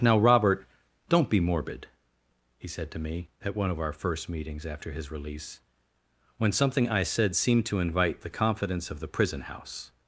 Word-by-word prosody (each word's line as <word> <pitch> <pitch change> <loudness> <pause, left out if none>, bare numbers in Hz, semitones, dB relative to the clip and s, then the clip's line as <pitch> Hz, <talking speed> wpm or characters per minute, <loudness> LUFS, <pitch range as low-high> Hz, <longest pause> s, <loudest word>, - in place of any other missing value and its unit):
Now, 115 -2 +7
Robert, 105 -3 +6 0.4
don't 170 -5 +5
be 105 - +4
morbid," 85 -4 -2 0.7
he - - -12
said - - -7
to - - -8
me, 80 +2 -6
at 100 -1 -4
one 100 -2 0
of 85 -3 -3
our 80 -1 -2
first 80 +2 -4
meetings 80 -2 -7
after 75 -2 -8
his 80 -2 -8
release, 75 0 -9 0.8
when 110 -2 +2
something 130 +1 +3
I 105 -4 +2
said 95 +3 +1
seemed 120 -2 +4
to 100 -4 -1
invite 85 0 +1
the - - -8
confidence 100 -5 -1
of 75 - -8
the - - -7
prison - - 0
house. 60 -1 -11
90 Hz, 185 wpm, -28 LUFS, 80-110 Hz, 0.8 s, Now